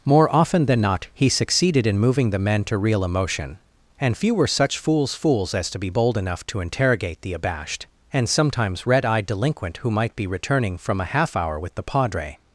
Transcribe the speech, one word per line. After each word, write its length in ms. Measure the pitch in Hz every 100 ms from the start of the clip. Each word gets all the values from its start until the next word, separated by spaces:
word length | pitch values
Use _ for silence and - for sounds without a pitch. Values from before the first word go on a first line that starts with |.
More 300 | - 147 156
often 320 | 147 165 185
than 160 | 135 120
not 260 | 104 92 -
he 160 | - 131
succeeded 560 | - - - 180 143
in 140 | 110 101
moving 320 | 120 131 120
the 80 | 95
men 240 | 101 107
to 120 | 101 104
real 260 | 107 107
emotion, 560 | 92 92 95 - 71 - _ _ _ _
and 180 | 131 110
few 180 | 214
were 140 | 226 135
such 300 | - 139 -
fools 360 | - 156 139
fools 400 | - 160 120 92
as 160 | 98 90
to 60 | -
be 120 | 95
bold 280 | 95 120 117
enough 300 | 92 87 -
to 140 | 95
interrogate 640 | 87 - 131 110 92 80
the 100 | 98
abashed 540 | 82 95 80 73 - - _ _
and 160 | 139 117
sometimes 600 | - 151 131 104 90 120
red 180 | 131
eyed 220 | 127 110 98
delinquent 520 | 98 135 147 87 -
who 120 | 120
might 240 | 104 113
be 120 | - 95
returning 520 | 92 - 139 107 87
from 200 | - 98
a 60 |
half 320 | 90 135 160 98
hour 220 | 82 78
with 180 | 87
the 80 | -
padre. 560 | - 139 131 85 73 - _